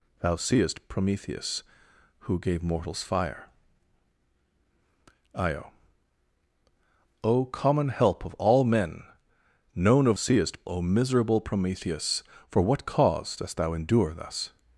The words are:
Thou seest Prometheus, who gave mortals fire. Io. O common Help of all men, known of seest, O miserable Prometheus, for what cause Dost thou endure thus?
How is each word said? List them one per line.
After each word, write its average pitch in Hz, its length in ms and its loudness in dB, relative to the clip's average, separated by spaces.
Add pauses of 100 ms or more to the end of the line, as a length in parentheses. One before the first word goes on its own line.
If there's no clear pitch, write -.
(200)
Thou 87 140 0
seest - 520 -2
Prometheus, - 760 -6 (640)
who 92 140 -2
gave 87 240 -4
mortals 82 400 -4
fire. 92 460 -6 (1900)
Io. 82 360 -4 (1500)
O 123 220 2
common 143 440 0
Help 110 360 2
of 85 100 -10
all 120 280 4
men, 110 400 0 (720)
known 120 320 4
of 107 120 2
seest, 98 560 0
O 87 140 -4
miserable 113 580 2
Prometheus, 92 840 -4 (240)
for - 120 2
what 110 240 0
cause 90 520 0
Dost - 220 -8
thou 82 140 -2
endure 82 400 0
thus? - 380 -12 (260)